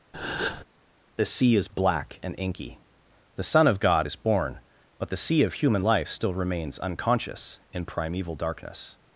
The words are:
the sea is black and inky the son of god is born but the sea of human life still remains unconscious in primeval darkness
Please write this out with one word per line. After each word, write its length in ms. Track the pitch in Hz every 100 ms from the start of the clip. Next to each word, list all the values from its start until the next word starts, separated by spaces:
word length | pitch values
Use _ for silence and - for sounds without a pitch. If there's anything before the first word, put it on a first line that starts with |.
| _ - - - - - - _ _ _ _ -
the 80 | 107
sea 300 | - 127 110
is 120 | 90
black 520 | - 95 82 67 -
and 100 | 92 85
inky 420 | 92 87 62 - _ _ _ _ _ -
the 80 |
son 240 | - 156 151
of 140 | 95
god 260 | 95 82
is 100 | 78
born 460 | - 113 104 71 60 _ _ _ _
but 100 | 95
the 80 | 92
sea 260 | - 160
of 120 | 101
human 300 | - 143 101
life 260 | 98 101 76
still 260 | - 104
remains 460 | 90 92 90 76 -
unconscious 800 | 92 85 - 120 - - - - _
in 120 | 90
primeval 500 | 85 - 80 90 85
darkness 640 | 80 82 82 50 - - - _